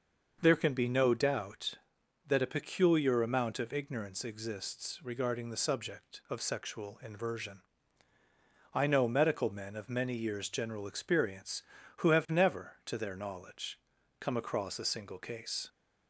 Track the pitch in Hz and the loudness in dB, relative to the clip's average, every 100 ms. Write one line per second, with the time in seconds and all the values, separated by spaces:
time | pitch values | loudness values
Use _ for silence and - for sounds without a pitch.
0 | _ _ _ _ 165 165 156 127 123 131 | _ _ _ _ 4 6 2 2 2 6
1 | 127 117 143 131 98 - - - _ _ | 6 6 4 2 -4 -8 -10 -10 _ _
2 | _ _ - 139 131 151 - - 180 165 | _ _ 0 0 2 -4 -6 2 4 6
3 | 139 120 113 127 117 107 117 143 139 123 | 4 2 2 0 0 -4 -4 -6 -6 -8
4 | 101 95 120 107 113 101 - - - - | -6 -6 -8 -6 -6 -6 -8 -8 -10 -8
5 | 127 123 123 117 117 113 - 135 107 101 | -8 -2 -2 -2 -4 -2 0 0 -4 -12
6 | _ - _ 120 - 113 - - 101 107 | _ -20 _ -4 -2 -2 -6 -8 -10 -10
7 | 123 101 117 117 107 98 _ _ _ _ | -14 -6 -6 -4 -8 -12 _ _ _ _
8 | _ _ _ _ _ _ _ 131 143 139 | _ _ _ _ _ _ _ 0 4 6
9 | 120 127 156 151 113 101 98 107 104 123 | 4 4 4 4 -2 -2 -8 -10 -4 -2
10 | 127 120 110 101 98 - 113 110 101 - | -2 -2 -2 -2 -4 -4 -4 -4 -6 -8
11 | - 170 110 95 - - _ - - - | 2 2 2 -2 -8 -8 _ -20 -20 0
12 | 170 160 156 160 185 98 92 - - 117 | 4 4 4 4 4 2 -10 -14 -8 -4
13 | 104 92 101 92 95 - - - _ _ | -4 -4 -6 -6 -12 -12 -12 -12 _ _
14 | _ _ - 120 - 113 95 - - 113 | _ _ -2 -2 0 -2 -2 -4 -4 -4
15 | 101 92 - 117 113 - - _ _ _ | -8 -10 -8 -10 -6 -6 -8 _ _ _